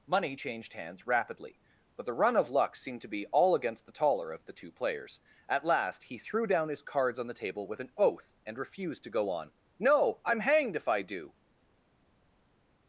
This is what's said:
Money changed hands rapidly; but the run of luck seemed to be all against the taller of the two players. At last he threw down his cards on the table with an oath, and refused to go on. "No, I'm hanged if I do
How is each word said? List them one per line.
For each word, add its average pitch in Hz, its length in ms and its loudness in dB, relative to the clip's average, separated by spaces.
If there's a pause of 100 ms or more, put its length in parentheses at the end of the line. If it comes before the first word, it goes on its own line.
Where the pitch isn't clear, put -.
Money 160 280 0
changed 117 400 -8
hands 92 320 -12
rapidly; 113 540 -2 (380)
but 104 80 -8
the 123 80 -4
run 214 240 4
of 147 120 4
luck 127 280 2
seemed 123 240 -8
to 117 80 -14
be 104 240 -4
all 175 200 6
against 120 320 -2
the - 60 -20
taller 135 400 0
of 80 140 -12
the - 80 -16
two 85 180 -14
players. 85 480 -4 (300)
At 139 160 0
last 131 400 0
he 123 120 -10
threw 220 300 -2
down 165 220 2
his 143 120 -6
cards 127 380 0
on 117 80 -4
the 120 120 -10
table 101 280 -4
with 104 140 -8
an 131 160 -10
oath, 160 360 2 (120)
and 113 120 -8
refused 135 460 -8
to 107 120 -12
go 107 140 2
on. 80 220 -4 (260)
"No, 233 460 2
I'm 226 160 0
hanged 247 380 2
if - 100 -4
I 107 140 2
do 90 340 -10 (1500)